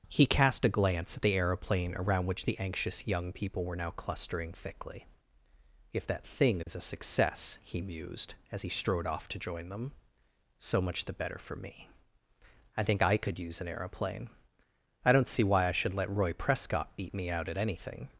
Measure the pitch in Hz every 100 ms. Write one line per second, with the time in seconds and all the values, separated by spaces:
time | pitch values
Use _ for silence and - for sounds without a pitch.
0 | - - 143 - 135 - 117 104 95 87
1 | 95 - 107 95 90 92 - 92 90 92
2 | 95 95 90 90 - - 95 92 - -
3 | - 90 87 - 95 98 87 87 85 -
4 | - 85 - 85 82 87 - - - -
5 | - _ _ _ _ _ _ - - 104
6 | - 87 - - 135 92 - - - -
7 | - - 87 - - - - 87 95 82
8 | 78 - - - _ 104 87 - - 90
9 | 82 78 - 92 - 85 85 104 131 -
10 | _ _ _ _ _ _ - 104 92 87
11 | - 95 87 - - - 101 - - -
12 | _ _ _ _ - - _ - 107 98
13 | 90 107 - 85 85 - 85 82 92 -
14 | 95 101 120 - _ _ _ _ _ _
15 | 127 135 123 - 101 98 90 87 107 95
16 | 95 98 92 - - 131 - 82 - -
17 | 95 98 90 85 82 87 110 85 - -
18 | 135